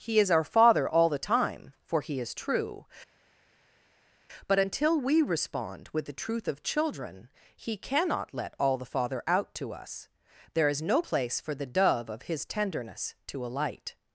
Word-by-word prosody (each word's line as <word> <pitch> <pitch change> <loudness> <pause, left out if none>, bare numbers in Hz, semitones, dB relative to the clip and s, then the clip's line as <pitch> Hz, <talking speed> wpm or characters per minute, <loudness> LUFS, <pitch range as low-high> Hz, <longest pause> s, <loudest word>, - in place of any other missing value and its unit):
He 225 -1 -1
is 205 -3 +6
our 160 -1 +6
father 225 +8 +6
all 165 +1 +5
the 145 -3 -2
time, 215 - -1
for 160 -2 0
he 145 -2 -5
is 120 - -4
true; - - -3 1.6
but 195 0 +4
until 295 - +2
we 295 +5 +4
respond - - -3
with 155 0 -2
the 145 - -9
truth 225 +10 -5
of 140 - -3
children, 305 0 -3 0.3
he 220 -3 -5
cannot 300 - -1
let - - -5
all 135 -1 +3
the 130 - -9
father 125 0 -3
out - - +1
to - - -6
us; - - -9 0.5
there 160 -3 +4
is 145 +1 -1
no 275 - +3
place 125 - 0
for 150 - -5
the 135 -3 -7
dove 120 -12 +3
of 110 +3 -8
his 160 -4 -3
tenderness 190 - -3
to 130 -3 -6
alight. 140 +5 -5
160 Hz, 175 wpm, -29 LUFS, 135-225 Hz, 1.6 s, is